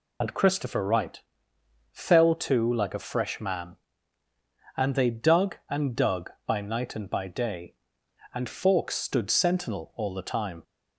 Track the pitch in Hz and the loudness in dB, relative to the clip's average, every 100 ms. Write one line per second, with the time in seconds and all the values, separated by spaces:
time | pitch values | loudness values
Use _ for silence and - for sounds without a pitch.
0 | _ _ - - 190 - - 110 98 110 | _ _ -6 2 2 2 -4 -4 0 0
1 | 85 - _ _ _ _ _ _ _ - | 0 -12 _ _ _ _ _ _ _ -14
2 | - 165 165 165 - 127 117 120 101 104 | 4 6 6 4 2 2 4 2 0 -4
3 | - 123 110 - 101 92 87 92 _ _ | -4 -2 -2 -4 -4 -4 -8 -16 _ _
4 | _ _ _ _ _ _ - - 135 135 | _ _ _ _ _ _ -12 -2 0 2
5 | 123 113 160 170 196 - _ 147 143 117 | 0 2 4 4 2 -6 _ -4 -2 0
6 | 120 92 87 - - 110 101 117 123 - | 0 0 -6 -10 -4 -2 -2 -6 -4 -8
7 | 98 104 95 92 120 90 87 _ _ _ | -4 -4 -4 -4 -4 -4 -10 _ _ _
8 | _ _ - 123 127 - 190 190 - - | _ _ -12 -6 -6 0 4 4 0 -6
9 | - 135 98 - 175 185 - 98 80 - | -2 -2 0 2 2 0 -2 -6 -6 -4
10 | 104 92 - 117 104 85 - _ _ | -4 -4 -4 -4 -4 -8 -14 _ _